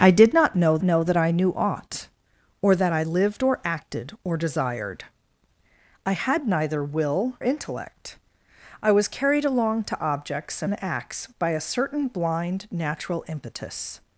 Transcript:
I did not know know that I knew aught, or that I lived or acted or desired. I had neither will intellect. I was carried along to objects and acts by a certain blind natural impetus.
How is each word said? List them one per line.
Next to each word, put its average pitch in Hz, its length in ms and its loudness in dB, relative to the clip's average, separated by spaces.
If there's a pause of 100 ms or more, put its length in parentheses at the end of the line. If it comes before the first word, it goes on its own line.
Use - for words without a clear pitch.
I 190 60 10
did 208 240 8
not 320 220 4
know 160 260 4
know 170 240 2
that 175 120 0
I 165 140 2
knew 175 240 2
aught, - 540 -6 (520)
or 196 140 6
that 175 160 2
I 160 140 0
lived 190 400 0
or 262 180 2
acted 143 480 -6 (140)
or 170 120 -2
desired. 123 680 -4 (1000)
I 196 100 0
had 277 340 -2
neither 156 340 0
will 156 580 -2
intellect. - 760 -6 (640)
I 214 100 2
was 208 160 4
carried 285 380 0
along 226 380 0
to - 180 -6
objects 147 600 -4
and 196 220 -2
acts - 460 -8 (100)
by 170 120 0
a 156 100 -2
certain 277 460 -4
blind 170 640 -4
natural 165 600 -4
impetus. - 720 -10 (160)